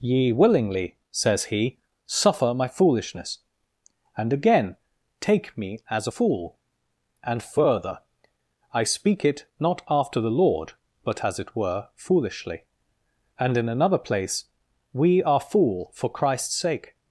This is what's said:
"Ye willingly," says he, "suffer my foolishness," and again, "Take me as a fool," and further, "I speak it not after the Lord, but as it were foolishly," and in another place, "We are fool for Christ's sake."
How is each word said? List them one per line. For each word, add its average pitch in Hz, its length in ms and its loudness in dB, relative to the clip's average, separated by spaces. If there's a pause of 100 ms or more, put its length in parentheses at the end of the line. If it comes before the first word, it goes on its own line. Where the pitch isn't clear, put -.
"Ye 127 280 2
willingly," 113 640 2 (160)
says - 340 0
he, 110 320 -2 (280)
"suffer - 480 2
my 127 140 -2
foolishness," - 720 0 (760)
and 113 160 -2
again, 143 460 2 (420)
"Take - 380 -2
me 101 220 -8 (100)
as 110 180 -4
a 113 40 -6
fool," 113 500 -2 (640)
and 120 180 -4
further, 104 600 0 (720)
"I 117 100 0
speak - 420 0
it 147 220 0 (120)
not 175 300 -2
after 143 320 0
the 113 80 0
Lord, 113 440 0 (300)
but - 220 -4
as 98 140 -4
it - 160 -10
were 101 400 -4
foolishly," 113 680 -4 (760)
and 127 180 0
in 117 120 0
another 151 280 2
place, - 480 -4 (480)
"We 180 300 2
are 143 180 2
fool 107 540 0
for - 160 -4
Christ's - 440 -2
sake." - 400 -4 (160)